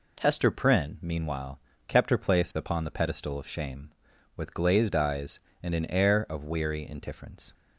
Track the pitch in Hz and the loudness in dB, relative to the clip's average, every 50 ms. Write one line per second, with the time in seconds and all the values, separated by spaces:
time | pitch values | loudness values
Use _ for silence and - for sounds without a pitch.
0 | _ _ _ - - 160 - - - 113 - - - 135 131 92 73 76 82 80 | _ _ _ 0 2 2 2 4 2 2 2 2 2 4 4 4 2 -2 -8 -8
1 | 85 85 85 82 80 78 71 67 67 67 69 - _ _ _ _ _ - - 123 | -4 -2 -2 0 0 -2 -2 -4 -6 -8 -12 -14 _ _ _ _ _ 2 2 2
2 | 123 - 127 110 - - 95 87 85 - - 80 - - 85 82 80 76 - - | 4 4 0 0 4 4 4 4 4 2 -2 -4 -2 -2 -2 -2 -2 -4 -2 -2
3 | 85 76 73 - - 73 71 71 69 - - 78 73 69 65 69 73 76 _ _ | 0 0 0 -2 -4 -4 -6 -6 -6 -6 -6 -6 -4 -6 -6 -10 -14 -16 _ _
4 | _ _ _ _ _ _ _ - 80 - - - 85 87 92 107 117 101 85 80 | _ _ _ _ _ _ _ -8 -8 -6 -4 0 2 4 4 4 4 2 2 2
5 | 73 73 71 69 71 71 - - _ _ _ _ - 87 85 82 80 - - 92 | 2 0 0 -2 -4 -6 -8 -10 _ _ _ _ -4 -2 -2 -2 -2 0 2 2
6 | 98 101 104 107 107 - 78 73 73 73 82 80 78 78 78 76 76 - - 73 | 4 4 4 2 0 -4 -6 -8 -4 -4 -2 -2 -2 -2 -2 -4 -6 -8 -10 -8
7 | - - - - - - - - - - - _ _ _ _ | -8 -10 -10 -10 -12 -16 -12 -12 -14 -14 -14 _ _ _ _